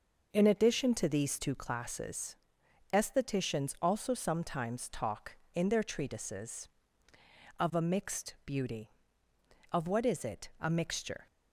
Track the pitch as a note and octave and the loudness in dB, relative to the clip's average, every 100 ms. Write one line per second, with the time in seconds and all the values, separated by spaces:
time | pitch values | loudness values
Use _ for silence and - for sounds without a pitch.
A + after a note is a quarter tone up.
0 | _ _ _ G#3 G#3 G3 A3+ - B3+ A#3 | _ _ _ 6 6 8 4 6 2 2
1 | D#3 D3 C#3+ - - C3 - A#2+ A#2+ - | 2 2 0 -2 -4 -4 -4 -4 -4 -8
2 | - - - - _ _ _ _ _ G3 | -8 -8 -10 -14 _ _ _ _ _ 2
3 | - C4+ B3 G3 - D3+ C#3 - E3+ G#3+ | 4 0 2 -2 0 -2 -2 0 0 2
4 | - B3 - E3 E3+ C#3+ A#2 B2 - - | -2 -2 0 -2 -2 -4 -4 -4 -8 -4
5 | A2+ G#2 - - _ E3+ F#3 A3+ G#3 - | -4 -4 -12 -20 _ 0 2 2 0 -4
6 | C3+ A2 - G2 A2+ - - _ _ _ | -6 -6 -8 -8 -8 -12 -14 _ _ _
7 | _ - - - - - E3+ E3 E3 F#3+ | _ -20 -20 -20 -20 -2 0 2 2 0
8 | - - - - - C#3 B2 A2+ A2 _ | -2 -8 -8 -14 -4 -2 -2 -6 -10 _
9 | _ _ _ _ _ - _ E3+ E3 G#3 | _ _ _ _ _ -20 _ -2 0 2
10 | A#3+ E3+ A#2+ F#2 - - D#3 E3 D#3+ - | 2 0 -4 -8 -14 -6 0 0 0 -6
11 | - - - _ _ | -6 -10 -12 _ _